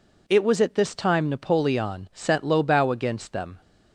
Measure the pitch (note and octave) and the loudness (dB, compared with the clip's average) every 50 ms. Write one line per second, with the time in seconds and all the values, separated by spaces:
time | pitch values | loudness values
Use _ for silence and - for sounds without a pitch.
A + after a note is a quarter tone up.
0 | _ _ _ _ _ _ F#3 G#3 G3 A3+ A#3 F3+ G#3+ - _ - G#3 - - - | _ _ _ _ _ _ 2 2 4 2 2 2 0 0 _ -2 -2 -2 -2 -2
1 | - F#3+ F3 E3 D#3 D3 C#3 C3+ - - E3+ D#3+ D3 C#3+ C3 A#2+ A2 G#2 F#2+ F#2 | 0 2 2 2 2 -2 -4 -6 -2 0 0 2 2 0 0 0 -2 -4 -6 -10
2 | F#2+ - _ - - - D#3 D3+ - C#3+ D#3 D#3+ D3+ C#3+ D3+ C#3+ C#3 C3 B2+ A#2 | -14 -16 _ -8 -2 -2 -2 0 0 0 0 0 2 2 2 2 2 0 -2 -2
3 | A#2+ A#2+ A2+ A2 - - - G2+ F2+ E2+ F#2+ F#2+ _ _ _ _ _ _ | -2 -4 -4 -6 -10 -10 -10 -10 -10 -10 -14 -20 _ _ _ _ _ _